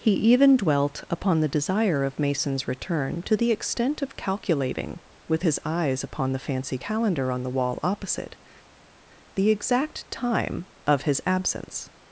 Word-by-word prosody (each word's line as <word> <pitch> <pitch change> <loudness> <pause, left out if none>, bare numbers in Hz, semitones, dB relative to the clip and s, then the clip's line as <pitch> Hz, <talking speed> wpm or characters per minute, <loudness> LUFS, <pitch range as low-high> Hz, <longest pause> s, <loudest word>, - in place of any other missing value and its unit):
He 215 - +4
even 250 +6 +7
dwelt 145 - +1
upon 170 -1 +1
the 155 -2 0
desire 175 0 +2
of 135 0 -3
Mason's 140 -2 0
return 155 +3 -3
to 215 +4 +1
the 235 +1 +2
extent 250 +6 -1
of 275 -1 -4
calculating, 170 -6 -2 0.3
with 160 +2 0
his 160 -5 +2
eyes 155 -5 -1
upon 130 0 -3
the 130 0 -3
fancy 130 -1 -3
calendar 190 - -1
on 125 0 -3
the 130 - -4
wall 125 -1 -1
opposite, 190 +3 -2 1.0
the 200 +2 +3
exact 245 +7 0
time 235 -6 -2 0.2
of 145 -2 +4
his 145 -3 +1
absence. 185 0 -1
165 Hz, 155 wpm, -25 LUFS, 135-215 Hz, 1.0 s, even